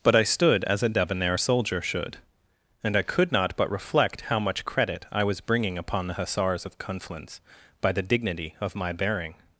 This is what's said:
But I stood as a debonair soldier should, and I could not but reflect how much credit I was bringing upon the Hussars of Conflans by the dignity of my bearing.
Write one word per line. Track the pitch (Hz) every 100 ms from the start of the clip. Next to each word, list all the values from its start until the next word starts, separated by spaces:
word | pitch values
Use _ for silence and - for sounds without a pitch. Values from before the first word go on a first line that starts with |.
But | 117
I | 110
stood | 104 - 170 104
as | 92 101
a | 117
debonair | 104 90 92 90 90
soldier | - 123 107 90
should, | - 92 - - _ _ _ _ _ _
and | 110 104
I |
could | - - 175
not | 104 92 -
but | 101
reflect | 95 - 151 113 -
how | - 113
much | 101 -
credit | - - 104 85 -
I | 104
was | 104 98
bringing | - 117 104 90
upon | - 101 90
the |
Hussars | 87 90 - 95 90 92
of | _
Conflans | - 95 - 82 - - _ - - _
by | 98
the | 95
dignity | 95 120 113 85 80 -
of | 98
my | 101 90
bearing. | 85 98 104 82 - _